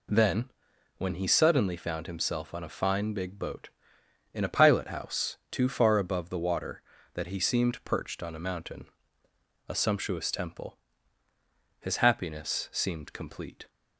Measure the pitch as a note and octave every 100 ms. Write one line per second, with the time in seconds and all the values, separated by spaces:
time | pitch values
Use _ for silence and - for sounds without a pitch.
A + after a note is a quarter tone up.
0 | - G#2+ G#2+ F#2 C3 _ _ _ _ _
1 | F#2+ F2 F#2+ - D#3 D3+ G2 F2 - D#2+
2 | D#2 F2 - E2 D2+ F2 E2+ - G2 G2
3 | G#2+ G2+ F#2 G2+ E2+ - - _ _ _
4 | _ _ _ A2 F#2+ - D3+ G2+ - F2
5 | - - - - _ - B2+ - A2+ G#2+
6 | F#2 F#2 F2 F2+ F2 E2+ D2 - _ -
7 | _ - F2 F#2+ - A#2+ A#2+ A#2+ - G#2
8 | - - E2+ D#2+ F2+ F2 - - - _
9 | _ _ _ _ _ _ - - - G2+
10 | - F2 - - F2 - - _ _ _
11 | _ _ _ _ _ _ _ _ - -
12 | A#2+ A#2 E2+ D2+ D2+ - - - G2 E2
13 | D2+ - D#2 - D#2 - - _ _